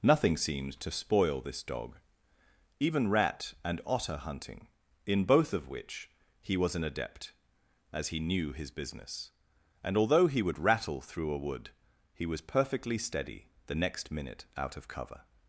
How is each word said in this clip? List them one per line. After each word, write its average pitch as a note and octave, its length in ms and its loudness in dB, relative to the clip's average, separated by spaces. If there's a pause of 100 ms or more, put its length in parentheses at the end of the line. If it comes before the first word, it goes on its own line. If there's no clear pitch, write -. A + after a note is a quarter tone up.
Nothing A2+ 320 6
seemed C#2 440 -4
to - 100 -6
spoil D#2 520 2
this C#2 200 -8
dog, B1 360 -8 (800)
even D3 300 2
rat G2+ 440 2 (100)
and E2+ 220 -2
otter A2+ 300 -2
hunting, D2 520 -10 (380)
in G2+ 200 4
both D#3 260 6
of C#2+ 160 -4
which - 420 -10 (300)
he F#2+ 160 -2
was F2+ 180 2
an E2 120 0
adept, - 480 -8 (580)
as D#2+ 160 -4
he D#2+ 120 -4
knew D#2+ 340 0
his C#2 180 -8
business; - 600 -10 (520)
and G2 140 0
although D3 300 6
he C3+ 140 2
would E2 160 0
rattle E2 440 2
through D#2 300 -4
a D2 60 -2
wood, C#2 340 -6 (420)
he E2+ 120 -4
was D#2+ 140 -2
perfectly C3 580 0
steady C2+ 520 -6 (160)
the C#2+ 100 -4
next - 340 -2
minute C#2 360 -8 (100)
out C2+ 220 -4
of C#2 100 -14
cover. - 340 -10 (260)